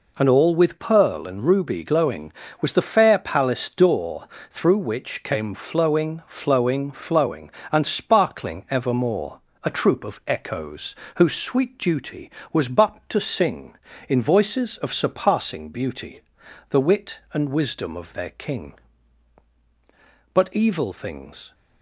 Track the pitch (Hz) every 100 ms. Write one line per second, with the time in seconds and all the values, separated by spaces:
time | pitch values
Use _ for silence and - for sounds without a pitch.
0 | _ - 135 131 170 170 175 - - 220
1 | 151 80 85 95 127 196 143 90 78 156
2 | 156 87 78 - - - 147 - - -
3 | 220 202 - 147 131 117 - - 180 120
4 | 85 76 - - - - 165 208 143 117
5 | - - - 123 107 95 - 160 160 156
6 | 156 160 _ - - 131 123 135 139 -
7 | - 160 127 78 78 - - 156 147 -
8 | - 220 180 - 98 82 - 131 123 120
9 | 123 101 73 - _ _ - - - 139
10 | 107 - - 127 - 87 76 78 - -
11 | - - 175 - - 254 254 - 180 156
12 | - - 69 - - 160 123 127 208 -
13 | _ 214 - - 165 76 67 _ _ -
14 | - 131 117 190 208 262 240 - 135 -
15 | 135 - 208 151 - 85 78 95 131 -
16 | 78 - _ _ - - _ 139 143 202
17 | - - _ 151 143 143 147 - 90 80
18 | 87 - 87 - - 127 71 - _ _
19 | _ _ _ _ _ _ _ _ _ _
20 | _ _ _ 185 185 208 220 165 110 -
21 | 101 71 67 - - _ _ _